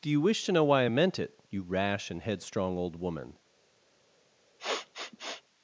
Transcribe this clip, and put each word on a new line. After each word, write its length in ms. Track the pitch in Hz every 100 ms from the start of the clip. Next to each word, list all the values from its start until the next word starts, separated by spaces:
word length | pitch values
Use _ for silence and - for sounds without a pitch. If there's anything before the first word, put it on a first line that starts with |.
Do 80 | 147
you 100 | 147
wish 260 | 175 220
to 60 | -
know 120 | 175
why 220 | 147 139
I 40 | 123
meant 320 | 120 185 -
it, 180 | - - _
you 120 | 98
rash 480 | 87 92 101 101 -
and 120 | 87
headstrong 560 | 113 98 - 107 92 90
old 180 | 90
woman? 420 | 82 90 80 62 - _ _ _ _ _ _ _ _ _ _ _ _ - - - - - - 262 - _ _